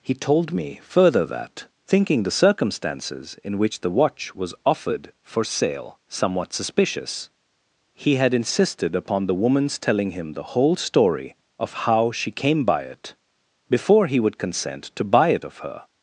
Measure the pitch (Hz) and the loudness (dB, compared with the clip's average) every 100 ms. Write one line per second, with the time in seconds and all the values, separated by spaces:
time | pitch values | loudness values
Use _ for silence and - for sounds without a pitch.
0 | - 131 - 151 160 123 73 - - 180 | -4 -4 0 0 0 -4 -6 -12 0 4
1 | 180 113 76 62 - - - _ - 196 | 6 4 -2 -6 -10 -16 -20 _ 0 2
2 | 196 139 92 - 190 208 110 - 82 69 | 4 0 0 4 4 4 -2 -2 -8 -6
3 | - 65 69 - 104 101 107 - 90 95 | -10 -12 -14 -14 -8 -2 -2 0 -2 2
4 | 147 - - - 90 - 135 156 - - | 0 0 -14 -8 -8 -2 -2 -2 -4 -6
5 | - _ _ - 110 - 87 69 62 - | -8 _ _ -4 -4 -2 -4 -4 -12 -18
6 | _ - 98 92 85 - 98 - 190 - | _ -4 -2 -2 -4 -8 -2 0 0 2
7 | 65 - - _ _ _ _ _ _ _ | 0 0 -14 _ _ _ _ _ _ _
8 | 147 131 131 123 117 - 190 - 87 90 | 0 4 4 2 0 2 0 0 -2 -2
9 | - 98 95 92 117 139 143 - - 107 | -2 -2 0 2 2 2 0 -2 0 0
10 | 101 90 80 76 - 123 143 180 - 143 | 0 -6 -10 -10 -4 2 2 0 0 4
11 | 101 73 67 - _ - 110 - - 113 | 4 2 -8 -18 _ -10 -8 -4 0 2
12 | 117 113 - - 139 160 110 76 65 64 | 2 -2 -8 -4 0 0 0 0 -4 -14
13 | - - _ _ _ _ _ 120 - 214 | -18 -20 _ _ _ _ _ 0 4 4
14 | 165 131 107 - 92 - - 69 - - | 4 2 0 -2 -8 -6 -8 -10 -14 -8
15 | 107 120 165 101 71 - 71 - - _ | 2 4 4 0 -4 -12 -14 -14 -20 _